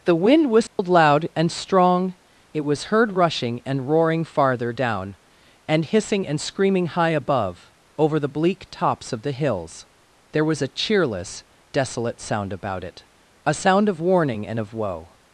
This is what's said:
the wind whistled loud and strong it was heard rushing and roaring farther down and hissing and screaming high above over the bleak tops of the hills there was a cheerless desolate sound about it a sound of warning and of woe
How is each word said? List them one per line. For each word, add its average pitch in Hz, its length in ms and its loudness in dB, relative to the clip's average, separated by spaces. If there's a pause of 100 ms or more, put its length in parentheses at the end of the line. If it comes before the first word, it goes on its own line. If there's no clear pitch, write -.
the 175 100 4
wind 262 340 4
whistled 220 380 2
loud 160 480 4
and 165 160 2
strong 180 640 2 (380)
it 151 120 -4
was 147 200 -2
heard 220 260 2
rushing 156 560 -2
and 135 200 -4
roaring 160 360 2
farther 123 500 0
down 107 460 -4 (500)
and 156 160 2
hissing 208 420 0
and 147 140 -4
screaming 190 460 0
high 165 240 0
above 123 600 -2 (280)
over 156 200 2
the 139 140 -2
bleak 165 380 -2
tops - 420 -4
of 113 120 -8
the 143 100 -6
hills 113 540 -6 (440)
there 156 140 0
was 156 160 0
a 135 100 -4
cheerless 127 720 -2 (300)
desolate 120 480 -4
sound 101 320 -4
about 92 320 -8
it - 180 -18 (420)
a 156 80 2
sound 202 360 2
of 160 100 -6
warning 156 480 0
and 113 100 -6
of 107 140 -6
woe 95 440 -6 (180)